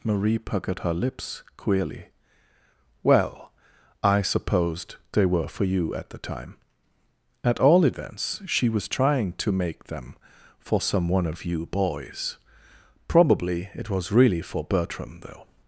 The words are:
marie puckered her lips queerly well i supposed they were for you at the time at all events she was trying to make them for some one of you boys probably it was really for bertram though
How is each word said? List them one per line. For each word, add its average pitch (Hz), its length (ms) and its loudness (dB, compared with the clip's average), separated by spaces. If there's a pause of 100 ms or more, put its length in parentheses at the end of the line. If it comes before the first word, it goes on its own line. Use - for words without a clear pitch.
marie 107 360 2
puckered 95 400 -4
her 85 160 -2
lips - 480 -6 (140)
queerly 95 500 -2 (960)
well 110 500 2 (480)
i 101 220 4
supposed 87 720 0 (160)
they 98 160 4
were 87 200 2
for - 160 -4
you 92 300 0
at - 160 -8
the - 80 -12
time 73 400 -10 (840)
at 120 160 0
all 160 260 6
events - 640 -4
she - 200 0
was 110 200 0
trying 131 480 0
to - 180 -2
make 90 340 -2
them 65 300 -10 (420)
for - 240 -2
some 87 280 0
one 90 180 2
of 80 180 -6
you 82 220 -2
boys 78 720 -4 (720)
probably 95 680 2
it - 160 -8
was 95 220 -2
really 104 280 6
for 80 220 -6
bertram 85 560 -2
though - 300 -16 (180)